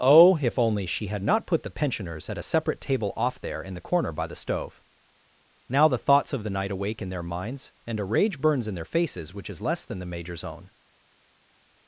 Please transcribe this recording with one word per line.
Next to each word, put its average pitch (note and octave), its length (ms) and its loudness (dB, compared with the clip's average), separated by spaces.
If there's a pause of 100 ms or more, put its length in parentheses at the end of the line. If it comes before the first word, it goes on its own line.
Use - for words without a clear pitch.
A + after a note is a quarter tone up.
Oh, D#3+ 380 8
if B2+ 160 0
only G#2+ 300 2
she - 200 -6
had G2 140 -4
not D3+ 240 0
put D#3+ 160 0
the - 80 -8
pensioners F2+ 580 -4
at F#2+ 120 -6
a - 20 -2
separate D#3 400 0
table A2 380 0
off A#2+ 240 -2
there D#2 200 -4
in F2+ 140 -6
the F2 80 -6
corner C#3+ 300 0
by E2 160 -2
the D#2 80 -8
stove! - 480 -4 (840)
Now C#3+ 200 4
the C3+ 100 2
thoughts - 360 2
of A2 100 -4
the G2+ 80 -2
night G2 180 -2
awake G2 320 -2
in F#2 80 -4
their F2+ 140 -4
minds, F#2 480 -6 (120)
and A2+ 160 -4
a G2+ 40 -2
rage D3 360 0
burns C#3 280 2
in G2 80 -4
their E2 100 -4
faces F#2+ 480 -2
which G2 160 -10
is F2 100 -10
less C#3 240 -2
than G2+ 140 -6
the F2+ 80 -6
major's F2 380 -6
own. E2 260 -10 (1200)